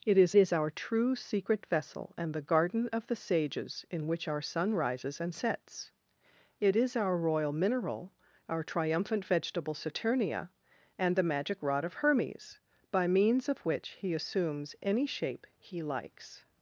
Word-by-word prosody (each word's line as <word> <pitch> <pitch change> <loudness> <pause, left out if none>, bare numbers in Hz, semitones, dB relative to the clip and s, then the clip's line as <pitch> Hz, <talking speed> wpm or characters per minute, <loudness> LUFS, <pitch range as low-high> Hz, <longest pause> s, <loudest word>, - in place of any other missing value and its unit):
It 205 -3 +4
is 185 +1 +7
is 195 -3 +8
our 155 -2 +2
true 230 +10 0
secret 210 -3 -1
vessel, 155 -3 -3
and 165 -2 -3
the 155 - -3
Garden 175 +10 +2
of 225 0 -2
the 240 - -1
Sages 160 - -2
in 160 -3 -4
which 165 0 -2
our 150 -1 -2
sun 175 +8 0
rises 135 -3 -2
and 170 +1 -2
sets. 225 +8 -4 0.7
It 195 -2 +5
is 245 +3 +2
our 190 -5 +2
Royal 155 -3 +1
Mineral, 195 +2 -1 0.4
our 165 -1 -2
triumphant 175 +7 0
vegetable 170 -3 -1
Saturnia, 205 - -1 0.5
and 180 -1 +2
the 185 - +4
magic 165 +4 -1
rod 140 0 0
of 175 +1 -5
Hermes, 295 -3 +1 0.3
by 185 -3 +2
means 215 +9 +4
of 280 - -2
which 165 - -1
he 190 -3 -2
assumes 155 -3 -2
any 215 +8 +2
shape - - -4
he 175 -4 -8
likes." 140 -4 -8
175 Hz, 160 wpm, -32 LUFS, 160-210 Hz, 0.7 s, is